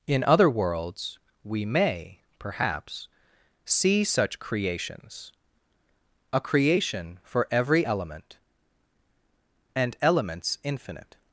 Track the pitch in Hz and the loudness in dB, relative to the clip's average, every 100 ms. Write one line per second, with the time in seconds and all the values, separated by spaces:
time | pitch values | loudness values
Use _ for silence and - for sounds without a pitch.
0 | - 139 131 170 180 113 92 85 85 - | 0 0 4 6 6 4 0 0 -4 -8
1 | - - _ _ 104 107 104 139 190 90 | -14 -14 _ _ -6 -4 0 2 0 -2
2 | 82 95 _ _ 101 - 110 73 - - | -12 -20 _ _ -12 -4 -4 -4 -10 -16
3 | - _ _ _ _ _ - - 185 202 | -16 _ _ _ _ _ -4 0 4 2
4 | 208 - 101 - - 107 95 87 - - | 2 0 -2 -4 -6 -2 -2 -4 -8 -12
5 | - - - _ _ _ _ _ _ _ | -18 -20 -20 _ _ _ _ _ _ _
6 | _ _ _ 131 - 143 135 - - 98 | _ _ _ -4 2 2 4 2 0 -6
7 | 82 90 - 123 - 120 127 160 117 104 | -10 -14 -4 -2 2 0 4 2 2 -2
8 | 85 80 _ - _ _ _ _ _ _ | -4 -12 _ -20 _ _ _ _ _ _
9 | _ _ _ _ _ _ _ 131 123 - | _ _ _ _ _ _ _ -2 -2 2
10 | 147 175 101 85 - - 143 139 - 82 | 2 2 -2 -6 -8 -6 -6 -6 -8 -14
11 | - - _ | -16 -20 _